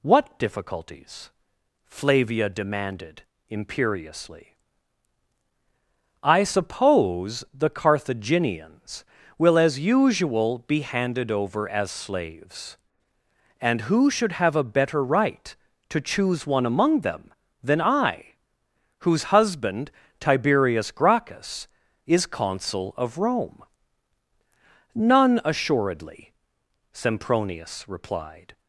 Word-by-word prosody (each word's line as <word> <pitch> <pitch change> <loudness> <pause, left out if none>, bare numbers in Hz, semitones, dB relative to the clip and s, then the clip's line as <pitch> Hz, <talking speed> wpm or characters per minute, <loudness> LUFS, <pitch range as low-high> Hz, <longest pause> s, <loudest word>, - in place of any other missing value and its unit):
"What - - +4
difficulties?" - - -8 0.6
Flavia 120 -6 +1
demanded 100 -4 -8 0.3
imperiously. 105 -6 -6 1.7
"I 160 +6 +6
suppose 125 - +1
the 155 +3 0
Carthaginians 130 - -1 0.3
will 165 +1 +5
as 160 -4 +3
usual 175 - +2
be 150 +5 -2
handed 125 -2 -4
over 105 0 -4
as 105 -3 -3
slaves; 85 -5 -10 0.8
and 120 -1 0
who 240 - +3
should 235 -5 -1
have 170 -3 +1
a 155 - +2
better 135 +4 0
right 130 - -1 0.3
to 155 - -2
choose 180 0 -1
one 135 -3 +1
among 275 - +2
them - - -7 0.3
than - - +1
I, - - 0 0.6
whose 165 -4 0
husband, 170 - +2 0.3
Tiberius 135 -5 +2
Gracchus, - - 0 0.4
is 175 +1 +3
Consul 95 - -5
of 125 +4 -5
Rome?" 235 +3 -3 1.3
"None 250 +2 +5
assuredly," 155 0 -3 0.6
Sempronius 105 -7 -4
replied. - - -11
130 Hz, 90 wpm, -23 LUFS, 105-170 Hz, 1.7 s, I